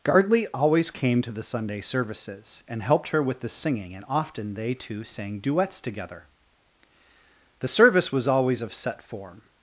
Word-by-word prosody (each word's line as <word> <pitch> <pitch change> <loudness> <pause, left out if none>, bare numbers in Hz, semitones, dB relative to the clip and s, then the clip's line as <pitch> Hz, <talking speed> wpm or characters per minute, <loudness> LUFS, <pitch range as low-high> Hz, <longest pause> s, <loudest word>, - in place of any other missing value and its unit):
Gardley 210 +4 +5
always 160 +4 +3
came 120 -2 +1
to 120 - -8
the 110 0 -8
Sunday 110 -4 -4
services, 110 -2 -5
and 115 -1 -7
helped 150 +4 +2
her 155 - +2
with 130 -2 -3
the 115 - -6
singing, 110 - -3
and 95 +1 -14
often 135 -8 -3
they 110 +4 -3
two 110 -3 -10
sang 105 -2 -8
duets 185 - 0
together. 105 -4 -9 1.3
The 130 - -2
service 185 - +7
was 135 0 0
always 130 -2 +2
of 115 - -8
set - - -5
form. - - -14
125 Hz, 170 wpm, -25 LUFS, 110-155 Hz, 1.3 s, service